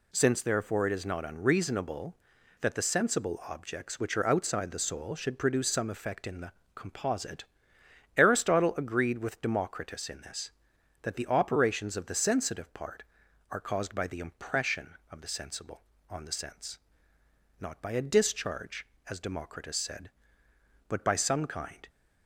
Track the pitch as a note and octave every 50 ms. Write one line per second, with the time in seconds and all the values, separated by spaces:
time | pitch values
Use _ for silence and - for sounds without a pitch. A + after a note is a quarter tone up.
0 | _ _ - - - B2 A#2+ - - A#2+ G#2+ G#2+ - - A2 G#2 G2+ G2 G2 F#2
1 | F2 G2 F#2 E2 D#2+ D#2 D#2 - - B2+ D#3+ F#3+ F3 D3 A#2+ G2+ F2+ E2+ D#2 D2
2 | F#2+ E3 - _ _ _ _ _ _ _ _ _ - A2 - - - - - F3
3 | A3+ A3+ - - G2+ F#2 E2+ - - - D#2+ - - - - E2+ - - - -
4 | A2+ G2+ - A2 G2+ A2+ C3 F3+ - - - G#2 G2 F2+ F#2 - - - - D2
5 | D2+ F#2+ D#3 - - C3 B2+ - - C3 C3 C3 B2+ - - C3 A2+ A2 G2+ -
6 | - G#2+ G2 - - G2 F#2 F2+ F2 E2+ _ _ _ _ _ - - F#2+ _ -
7 | - C3+ A#2+ G2 - - D#2+ - - _ _ _ _ _ _ _ - - - -
8 | _ _ _ - D3+ G3+ A#3+ A#3 - - E3+ E3+ E3+ E3 - - C#3+ A#2 A2 B2
9 | B2+ A#2+ A#2+ A#2 A2 A2+ - _ - A#2 A2+ G#2 F#2 - - - E2 - - -
10 | - - D2 C#2 - - - - - - _ _ _ _ _ _ _ _ _ _
11 | - B2 F#2+ - A#2+ - B2 D3 F3+ - - C#3+ B2+ A2 G#2 - G#2+ G#2 - G#2
12 | F#2 - G#2 - - G3+ A#3 C4+ - - - - E2 - _ - D2+ C#2+ - -
13 | - _ _ _ _ _ _ _ _ _ - G2 - - G#2 G2 G2+ G2 - G2
14 | F#2 F#2 F#2 E2+ E2+ E2+ _ _ - - - C3+ B2+ - - - C2+ - - -
15 | _ _ - D#2+ D#2+ - - - - - - - - - - - _ _ _ _
16 | _ _ G2+ E2 D2+ D#2 - - - C#2+ - _ - - - - _ _ _ _
17 | _ _ _ _ _ _ _ _ _ _ _ _ F#2+ E2 D#2+ _ - G2+ A2+ B2
18 | C3+ C#3 G#3 G#3+ G#3+ - - - - G2 E2 - - - - - - _ _ _
19 | _ - G2+ F2+ - G2+ F#2 E2+ D2+ - - - D#2+ D#2 D2+ - - - D2+ D2
20 | - - _ _ _ _ _ _ _ _ _ _ _ _ _ _ _ _ A2 G#2
21 | - G#2+ G2+ G2+ - - C3+ D3 D#3 - - E2+ D2 - - - - - _ _
22 | _ _ _ _ _